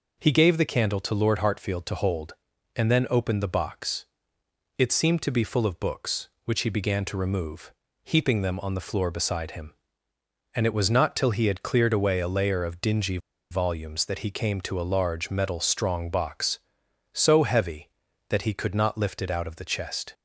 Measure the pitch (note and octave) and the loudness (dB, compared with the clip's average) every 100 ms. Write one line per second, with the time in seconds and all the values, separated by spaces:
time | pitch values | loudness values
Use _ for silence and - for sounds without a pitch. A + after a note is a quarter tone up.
0 | _ _ D#3 C#3+ E3+ E3 D#3 B2 G#2+ G2+ | _ _ 2 6 6 4 2 2 2 0
1 | - G#2 G#2+ G#2+ G#2+ - - F2+ - F#2+ | -2 2 2 4 2 0 -4 -4 -4 0
2 | G2 E2+ D#2+ - _ _ _ - A2+ B2 | 0 0 -6 -16 _ _ _ -2 2 2
3 | B2+ B2 - G#2+ G2 F#2 D2+ - - - | 4 0 2 0 0 0 -2 -6 -8 -8
4 | - _ _ _ _ _ _ - B2+ - | -12 _ _ _ _ _ _ 0 0 2
5 | D#3+ E3+ - B2 G#2+ C3 G#2+ F2 F#2 - | 2 2 0 0 0 0 0 -2 -4 -4
6 | - - - _ - A2+ A#2 G2+ G#2 G2+ | -6 -8 -8 _ -4 -2 0 -2 0 -2
7 | G2 G2 F#2 G2 D#2+ D#2 - _ _ _ | -2 -2 -2 -2 -4 -8 -16 _ _ _
8 | - D#3+ D3+ G#2+ F#2+ F#2 G2 F#2+ - G2+ | 0 0 2 0 0 -2 -4 -6 -4 -2
9 | F2+ E2+ - E2+ E2 - D2+ _ _ _ | -2 -2 -4 -4 -4 -10 -14 _ _ _
10 | _ _ _ _ _ - A2+ G#2+ F#2+ A#2+ | _ _ _ _ _ -2 0 2 2 4
11 | D3+ - C3 G#2 G#2+ F#2+ - B2 A#2 G#2+ | 2 2 0 2 0 0 0 2 4 2
12 | G2 F#2 F2 F#2+ G2 F#2 F2 E2+ A2 G#2+ | 2 0 0 0 0 0 -4 -2 0 0
13 | G2 F2+ _ _ _ F#2+ F2+ E2 D#2 D#2+ | 0 -4 _ _ _ -2 -2 -2 -6 -6
14 | - G2 G#2 - A2 G2 - F#2 F2 F#2+ | -4 -4 -6 -2 -2 -2 -4 -4 0 0
15 | F2+ E2+ - G2 F#2+ E2+ - - G2+ F2 | 0 -2 -4 -2 -2 -2 -2 0 0 -2
16 | E2+ F2 D#2 - - - _ _ _ _ | -2 -2 -2 -4 -6 -6 _ _ _ _
17 | _ - - D#3 B2 A#2 F2+ D2+ - _ | _ 0 6 6 6 2 2 -8 -14 _
18 | _ _ _ G#2 A2+ G2 G#2 G#2 G#2+ - | _ _ _ 0 0 -2 -2 0 0 0
19 | G2+ - F2+ E2+ E2+ D#2+ F#2 - E2 - | -4 -2 -4 -2 -4 -8 -8 -6 -6 -8
20 | - - | -10 -14